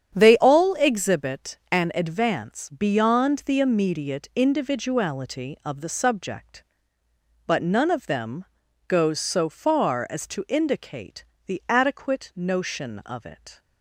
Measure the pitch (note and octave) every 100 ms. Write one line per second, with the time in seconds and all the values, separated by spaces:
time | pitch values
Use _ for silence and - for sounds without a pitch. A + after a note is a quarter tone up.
0 | _ F#3 G#3+ A3+ B3+ D4+ F#4+ F#4 D4 G#3+
1 | G3 E3+ C3+ C3+ - - _ F3+ E3+ -
2 | E3 E3+ A#3 D#3+ G#2+ - - C#3+ G#3 G#3
3 | A3 A#3+ C4+ C#4+ - C4+ C4+ A3 G3 D#3
4 | C#3 C#3 - - C4 C#4+ C4 C4+ B3+ B3+
5 | F3+ C3+ B2+ - B2+ F#3 D3+ C#3 D#3+ -
6 | B3+ G#3 - G#2+ _ - _ _ _ _
7 | _ _ _ _ - D#3+ E3 G#3+ D#4+ D#4+
8 | - C3+ A2+ C#3 - _ _ _ _ F3
9 | D#3 D3+ - F#3 D#3+ - D#4 D#4 F#3 B2
10 | A#2 D#3 - - - C#4 D#4+ - - B2+
11 | F#2+ - _ _ - F#3 - A#3+ C4 -
12 | - C4+ - - F3+ F#3 - - C3 G#2
13 | - B2 E2 D2 - - _ _